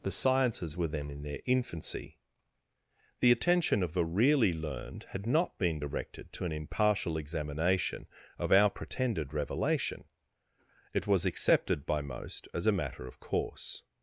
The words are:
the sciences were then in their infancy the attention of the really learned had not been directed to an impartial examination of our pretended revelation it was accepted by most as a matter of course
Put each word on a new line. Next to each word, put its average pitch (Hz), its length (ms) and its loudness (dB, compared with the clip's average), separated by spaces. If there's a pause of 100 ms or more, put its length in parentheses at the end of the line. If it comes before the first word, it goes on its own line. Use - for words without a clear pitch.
the 98 80 0
sciences 127 640 2
were 87 120 0
then 73 220 -2
in 71 120 -8
their 73 240 -4
infancy - 720 -2 (1000)
the 123 120 6
attention 131 520 2
of 82 100 -2
the 85 120 2
really 110 460 2
learned 73 580 -4
had 104 180 -4
not 156 320 0
been 82 200 2
directed 69 560 -6
to - 120 -4
an 80 80 -2
impartial 85 640 0
examination 78 920 -2 (300)
of 87 160 2
our 101 160 6
pretended 90 640 -2
revelation 78 720 -2 (880)
it 95 140 -2
was 95 180 4
accepted 90 600 2
by 76 160 0
most 64 520 -8
as 87 120 -2
a 107 60 6
matter 71 360 -2
of 64 120 -12
course - 640 -4 (200)